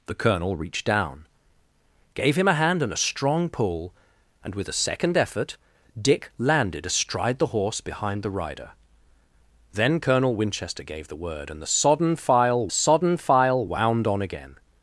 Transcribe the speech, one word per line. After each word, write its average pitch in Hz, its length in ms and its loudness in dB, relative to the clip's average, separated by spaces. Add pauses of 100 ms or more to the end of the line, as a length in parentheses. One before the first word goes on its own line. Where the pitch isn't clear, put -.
The - 80 -6
colonel 90 420 0
reached 80 280 -8
down, 80 400 -2 (880)
gave 139 200 0
him 190 120 2
a 185 80 4
hand 160 260 0
and 117 100 -2
a 78 60 -6
strong 160 520 -2
pull, 87 440 -4 (500)
and 95 120 -8
with 98 120 -4
a - 60 -8
second 170 420 -2
effort 127 420 0 (420)
Dick 135 380 2
landed 117 480 0
astride 107 520 -2
the - 160 0
horse 107 280 -2
behind 101 420 -6
the 104 80 -4
rider. 80 400 -8 (1000)
Then 131 260 2
Colonel 131 360 2
Winchester 101 480 -4
gave 78 240 -10
the 78 80 -10
word 76 340 -8
and 78 120 -12
the 78 60 -10
sodden 160 480 2
file 123 560 2
sodden 165 460 2
file 131 500 4
wound 113 420 2
on 101 140 2
again. 69 360 -8 (260)